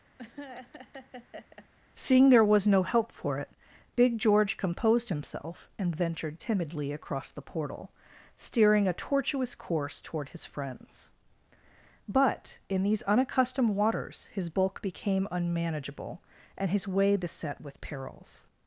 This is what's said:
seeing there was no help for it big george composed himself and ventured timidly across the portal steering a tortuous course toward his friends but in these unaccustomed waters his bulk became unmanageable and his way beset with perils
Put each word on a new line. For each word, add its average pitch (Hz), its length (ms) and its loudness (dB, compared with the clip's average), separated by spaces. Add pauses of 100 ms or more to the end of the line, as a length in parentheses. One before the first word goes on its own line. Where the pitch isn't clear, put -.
(2000)
seeing 262 320 6
there 240 160 8
was 208 240 4
no 196 140 6
help 220 280 0
for - 280 -4
it 143 120 -8 (460)
big 240 220 4
george 208 400 2
composed 220 500 0
himself - 720 -8
and 175 180 -2
ventured 165 460 -4
timidly 151 520 -2
across 143 400 -6
the - 120 -10
portal - 480 -6 (440)
steering 208 520 4
a 180 60 2
tortuous 269 600 -2
course - 480 -4
toward 147 280 -6
his - 160 -10
friends - 680 -10 (960)
but - 480 0 (100)
in 190 140 -2
these 208 220 0
unaccustomed 240 720 2
waters 208 560 -2
his 175 180 -4
bulk 190 320 0
became 190 500 -2
unmanageable 170 920 -4 (340)
and 190 140 -2
his 196 160 0
way 196 280 2
beset 170 460 -6
with 147 180 -14
perils - 680 -12 (200)